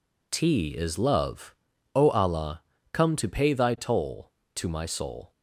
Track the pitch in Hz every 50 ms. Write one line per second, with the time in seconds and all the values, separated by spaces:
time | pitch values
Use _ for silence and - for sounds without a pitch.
0 | _ _ _ _ _ _ - - - 170 160 113 82 73 65 64 85 82 80 87
1 | 107 139 135 87 71 65 58 - - - _ _ _ _ _ _ _ _ _ 135
2 | 147 147 - 110 95 90 85 80 78 76 78 - _ _ _ _ _ _ - -
3 | 160 165 156 - - 92 - - 139 151 143 123 123 120 120 - - - 120 98
4 | 76 67 57 52 - _ _ _ _ _ _ - - 92 80 78 80 80 - -
5 | 80 65 58 58 - _ _ _